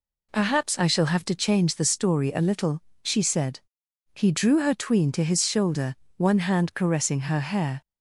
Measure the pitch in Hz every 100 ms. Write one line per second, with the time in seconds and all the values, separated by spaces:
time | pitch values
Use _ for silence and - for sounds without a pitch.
0 | _ _ _ 214 208 285 - - 175 -
1 | 151 175 - 175 - 202 170 - 156 -
2 | 202 156 139 - 170 202 170 151 - -
3 | - 226 185 175 131 127 _ _ _ _
4 | _ - 202 156 208 311 294 269 - 220
5 | 147 151 160 180 - 214 190 143 131 135
6 | - - 185 202 175 185 170 - 175 160
7 | - 139 139 151 139 202 147 135 _ _